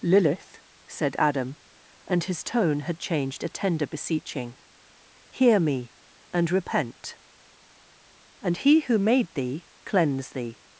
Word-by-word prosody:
"Lilith," 175 Hz, -2 st, +3 dB, 0.3 s
said -, -, -2 dB
Adam, 135 Hz, -1 st, +1 dB, 0.5 s
and 175 Hz, -2 st, +1 dB
his 180 Hz, -2 st, -4 dB
tone 170 Hz, -12 st, +1 dB
had 160 Hz, +2 st, -5 dB
changed 145 Hz, -6 st, -3 dB
a -, -, -1 dB
tender 165 Hz, -3 st, -1 dB
beseeching, 145 Hz, -5 st, -5 dB, 0.7 s
"hear 240 Hz, -5 st, +5 dB
me, 135 Hz, -7 st, -1 dB, 0.4 s
and 170 Hz, -1 st, +2 dB
repent, 165 Hz, -9 st, -2 dB, 1.2 s
and 175 Hz, -1 st, 0 dB
He 300 Hz, +3 st, +6 dB
who 240 Hz, -6 st, +2 dB
made 225 Hz, +1 st, +3 dB
thee 135 Hz, +4 st, -4 dB, 0.2 s
cleanse 145 Hz, -9 st, +1 dB
thee!" 120 Hz, -3 st, -7 dB
165 Hz, 120 wpm, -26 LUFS, 135-190 Hz, 1.2 s, He